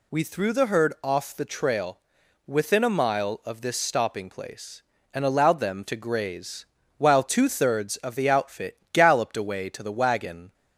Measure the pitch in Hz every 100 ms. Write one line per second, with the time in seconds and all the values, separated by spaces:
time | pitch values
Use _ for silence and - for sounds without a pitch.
0 | _ 156 156 - 208 233 247 190 156 -
1 | 135 139 - - 143 - 143 110 90 92
2 | _ _ _ _ - 143 156 208 240 180
3 | 123 104 101 - - 113 123 - - 135
4 | 113 107 92 - - - - - _ _
5 | _ 135 139 139 147 165 104 95 98 113
6 | 113 117 101 87 92 - - _ _ _
7 | 147 135 - - 262 - 131 110 101 -
8 | 131 120 135 139 - - 95 _ _ 160
9 | 170 135 107 113 101 98 95 - 104 107
10 | 127 113 98 85 95 _ _